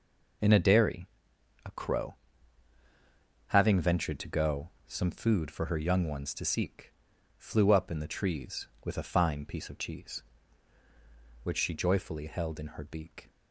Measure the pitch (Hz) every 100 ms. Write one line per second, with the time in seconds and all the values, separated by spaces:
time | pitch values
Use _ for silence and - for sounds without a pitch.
0 | _ _ _ _ 107 104 90 107 101 -
1 | 85 _ _ _ _ _ - - - 62
2 | 50 - _ _ - _ _ _ _ _
3 | _ _ _ _ _ 101 104 95 85 87
4 | - 76 80 80 78 71 73 _ _ -
5 | 90 - 117 104 76 - 80 82 80 92
6 | 82 71 71 - 78 - 85 - - _
7 | _ _ _ _ - 113 101 101 - 82
8 | 76 - 95 78 - - - _ - 82
9 | - 92 85 73 73 82 - 78 - 78
10 | - - _ _ _ _ _ _ _ -
11 | - - - - - 85 - 80 104 95
12 | - 78 76 - 80 78 80 - 73 80
13 | 80 - - _ _